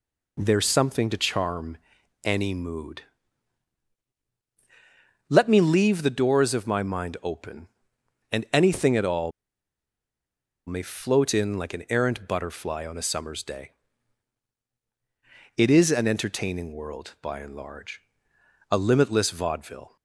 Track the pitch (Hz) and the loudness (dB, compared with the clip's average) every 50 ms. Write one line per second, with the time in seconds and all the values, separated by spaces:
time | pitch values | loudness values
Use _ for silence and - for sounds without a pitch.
0 | _ _ _ _ _ _ _ - 101 110 107 104 - - - 143 131 135 - - | _ _ _ _ _ _ _ -2 2 2 4 4 2 2 2 2 2 2 0 -2
1 | 113 110 107 - - - - 104 92 87 87 85 82 82 82 - _ _ _ _ | -2 -2 -2 -2 -4 -2 -2 -2 -2 -2 -4 -6 -8 -10 -12 -14 _ _ _ _
2 | _ _ _ _ - 104 101 101 101 98 95 90 87 85 82 80 76 73 78 - | _ _ _ _ -4 -2 -2 0 -2 -4 -4 -6 -6 -6 -8 -8 -10 -12 -16 -18
3 | - _ _ _ _ _ _ _ _ _ _ _ _ _ _ _ _ _ _ _ | -20 _ _ _ _ _ _ _ _ _ _ _ _ _ _ _ _ _ _ _
4 | _ _ _ _ _ _ _ _ _ _ _ _ _ _ _ _ _ _ _ _ | _ _ _ _ _ _ _ _ _ _ _ _ _ _ _ _ _ _ _ _
5 | _ _ _ _ _ _ 139 190 240 233 220 208 175 156 160 185 202 214 208 170 | _ _ _ _ _ _ 4 4 6 6 6 6 6 6 4 4 4 4 2 2
6 | 151 135 123 131 127 127 135 139 139 120 127 117 101 113 104 101 101 98 92 90 | 0 -2 0 2 0 2 4 4 2 2 0 -4 -2 -2 -2 0 0 -2 -4 -4
7 | 87 87 82 - - 87 82 - - - 71 73 85 _ _ _ _ _ _ _ | -4 -6 -8 -6 -6 -6 -6 -6 -12 -16 -16 -16 -18 _ _ _ _ _ _ _
8 | _ _ _ _ _ _ - 110 110 _ - 147 170 190 175 - - 139 123 113 | _ _ _ _ _ _ -4 -4 -2 _ 2 4 4 4 2 2 2 2 2 2
9 | 101 92 87 85 82 82 - _ _ _ _ _ _ _ _ _ _ _ _ _ | 0 0 -2 -2 -4 -6 -8 _ _ _ _ _ _ _ _ _ _ _ _ _
10 | _ _ _ _ _ _ _ _ _ _ _ _ _ 90 90 92 90 - - - | _ _ _ _ _ _ _ _ _ _ _ _ _ -8 -8 -8 -8 -8 -12 -10
11 | - 127 127 139 139 - - 107 104 101 101 95 87 82 - 87 - - 117 120 | -2 2 4 4 4 4 0 0 0 0 -4 -6 -6 -8 -8 -12 -6 -2 0 0
12 | 123 127 120 - 101 - 107 90 87 85 - - - 85 78 78 80 82 82 85 | 0 0 -2 -4 -4 -4 -4 -4 -4 -6 -10 -8 -8 -6 -6 -6 -8 -8 -8 -6
13 | - - - 80 80 78 78 76 - - 69 67 67 - _ _ _ _ _ _ | -6 -4 -4 -6 -8 -8 -12 -12 -12 -12 -12 -14 -14 -18 _ _ _ _ _ _
14 | _ _ _ _ _ _ _ _ _ _ _ _ _ _ _ _ _ _ _ _ | _ _ _ _ _ _ _ _ _ _ _ _ _ _ _ _ _ _ _ _
15 | _ _ _ _ _ _ - - - _ _ - 117 117 139 160 175 160 151 120 | _ _ _ _ _ _ -20 -20 -20 _ _ 2 6 8 8 8 8 6 2 2
16 | 113 113 110 107 - 104 - - 107 95 90 90 85 80 76 76 76 76 73 65 | 2 2 0 0 -2 -6 -4 -4 -4 -4 -4 -4 -8 -10 -10 -10 -10 -10 -10 -12
17 | - - - _ - 73 71 71 71 69 71 71 69 69 71 73 71 - - - | -14 -16 -20 _ -8 -8 -8 -8 -10 -14 -14 -14 -14 -14 -14 -16 -14 -16 -16 -18
18 | _ _ _ _ _ _ _ _ _ _ _ _ _ _ 104 98 95 107 127 139 | _ _ _ _ _ _ _ _ _ _ _ _ _ _ 0 0 4 4 4 4
19 | 143 - 110 110 98 - - 87 90 82 78 76 - - 73 65 - - _ _ | 4 4 2 0 0 0 -4 -4 -4 -4 -4 -4 -8 -14 -16 -16 -18 -20 _ _